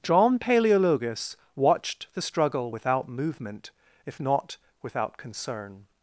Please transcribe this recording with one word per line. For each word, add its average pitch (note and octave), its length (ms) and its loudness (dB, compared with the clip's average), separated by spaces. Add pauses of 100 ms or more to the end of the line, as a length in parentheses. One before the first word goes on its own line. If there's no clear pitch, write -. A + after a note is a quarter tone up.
John A3+ 360 4
Paleologus F#3+ 960 2 (220)
watched - 580 0
the F3+ 80 -6
struggle C#3+ 500 -2
without B2+ 400 -2
movement B2 600 -8 (360)
if - 140 -12
not C#3 380 -2 (240)
without A#2+ 360 -6
concern. G#2 680 -10 (180)